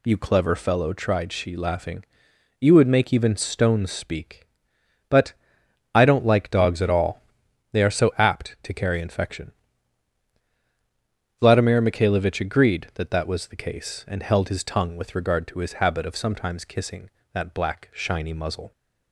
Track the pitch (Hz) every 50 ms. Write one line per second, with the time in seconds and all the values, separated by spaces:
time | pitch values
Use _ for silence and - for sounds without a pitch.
0 | _ 120 110 98 - - 104 95 87 90 85 - - 95 90 90 82 78 92 -
1 | - - 95 87 85 87 - - - 92 87 90 85 85 87 90 - 85 87 92
2 | - _ _ _ _ _ _ _ _ _ _ _ 127 143 175 160 139 127 131 131
3 | 127 - 131 120 113 113 107 - - - - - 117 113 113 107 95 90 - -
4 | - - 82 80 78 _ - _ _ _ _ _ _ _ _ _ _ _ _ _
5 | _ _ 139 139 131 - - _ _ _ _ _ _ _ _ _ _ _ - 113
6 | 123 139 143 127 113 110 107 104 - - - 98 92 90 85 82 95 90 90 85
7 | 85 82 80 _ _ _ _ _ _ _ _ _ _ _ - 110 101 104 - -
8 | 120 110 - - 107 104 85 - - - - _ - - - - 101 90 87 85
9 | 85 - - - 87 - - - - - _ _ _ _ _ _ _ _ _ _
10 | _ _ _ _ _ _ _ _ _ _ _ _ _ _ _ _ _ _ _ _
11 | _ _ _ _ _ _ _ _ 117 117 117 120 120 117 117 120 113 113 - -
12 | 117 104 101 98 92 98 - - 98 95 - 139 139 113 92 80 - - _ -
13 | 90 - - 90 78 90 92 85 - - - - - - 78 - - - - -
14 | - - 98 98 - - 107 101 95 - 98 90 - - - 104 90 85 85 85
15 | 80 - - 92 87 92 87 85 82 - - 90 87 - - - 98 90 80 85
16 | 80 80 - - - 110 101 - - 90 85 85 - - - - - - - 92
17 | 95 - _ _ _ _ _ - 85 87 _ 92 87 78 - _ - _ - -
18 | - - 92 82 78 80 80 80 78 78 - - 76 - _ _ _ _ _ _
19 | _ _